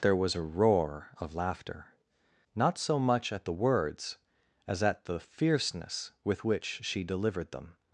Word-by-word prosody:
There 100 -1 +6
was 95 -1 +2
a 85 - -3
roar 80 -3 +3
of 80 -3 -8
laughter, 90 -1 -5 0.6
not - - +3
so 155 - +2
much 120 -3 +3
at 100 -1 -6
the - - -2
words 120 - +1 0.5
as - - -2
at 105 -2 +2
the 85 -2 -4
fierceness 145 - 0
with - - -1
which - - -1
she 95 - -2
delivered 95 -3 -2
them. 85 0 -12
95 Hz, 160 wpm, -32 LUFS, 85-110 Hz, 0.6 s, There